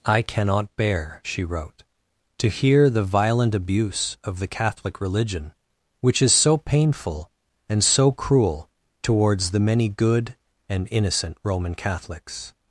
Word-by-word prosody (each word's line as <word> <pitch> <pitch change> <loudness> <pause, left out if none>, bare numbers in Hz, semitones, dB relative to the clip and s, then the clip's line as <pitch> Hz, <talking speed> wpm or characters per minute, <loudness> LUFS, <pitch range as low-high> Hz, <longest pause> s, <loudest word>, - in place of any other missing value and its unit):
"I 110 0 +3
cannot 105 -1 -2
bear," 90 -8 -3
she 95 - -5
wrote, 85 -2 -9 0.6
"to - - +2
hear 140 +1 +5
the 110 -4 0
violent 110 +4 +1
abuse 95 - -2
of 95 -3 -8
the 95 - -5
Catholic 100 -2 -5
religion, 95 -5 -4 0.5
which 125 +1 +2
is 125 - +7
so 155 +1 +7
painful 140 - -1 0.4
and 105 -1 +1
so 135 +7 +6
cruel 120 - 0 0.4
towards 105 -5 +1
the 105 - 0
many 110 +2 +2
good 115 +4 -1 0.3
and 95 -1 -4
innocent 100 -7 -1
Roman 90 -4 -4
Catholics." - - -8
105 Hz, 135 wpm, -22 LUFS, 95-115 Hz, 0.6 s, is